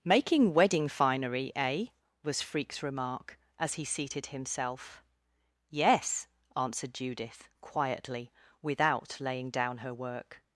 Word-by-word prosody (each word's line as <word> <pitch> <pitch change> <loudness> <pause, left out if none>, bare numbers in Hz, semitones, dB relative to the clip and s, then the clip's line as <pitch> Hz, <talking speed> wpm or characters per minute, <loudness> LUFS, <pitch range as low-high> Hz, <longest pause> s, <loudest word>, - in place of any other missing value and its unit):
"Making 245 - +6
wedding 170 -3 +7
finery, 130 -2 +1
eh?" 140 - +1 0.4
was 145 -3 0
Freke's 150 -3 -4
remark 130 -3 -5 0.2
as 165 -3 0
he 155 -3 -6
seated 145 0 -3
himself. 130 -2 -5 0.7
"Yes," - - +4 0.3
answered 130 0 -2
Judith, 125 -4 -7
quietly, 125 -4 -3 0.3
without 150 0 +1
laying 130 -1 -4
down 125 -1 -1
her 125 +1 -7
work. 125 0 -9
135 Hz, 115 wpm, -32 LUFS, 125-150 Hz, 0.7 s, wedding